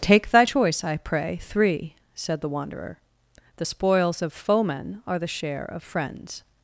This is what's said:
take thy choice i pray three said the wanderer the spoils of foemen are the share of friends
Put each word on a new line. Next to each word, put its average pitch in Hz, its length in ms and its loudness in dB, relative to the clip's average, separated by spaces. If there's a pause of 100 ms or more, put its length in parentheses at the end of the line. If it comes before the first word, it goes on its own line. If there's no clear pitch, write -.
take 208 300 6
thy 240 140 8
choice 233 440 2
i 156 120 -2
pray 165 460 -4
three 196 540 0 (180)
said 160 260 -6
the 156 80 -4
wanderer 143 500 -8 (580)
the 165 80 -6
spoils 180 580 2
of 160 120 -4
foemen 202 760 0
are 180 120 -4
the 170 80 -4
share 143 380 -6
of - 180 -10
friends - 600 -8 (200)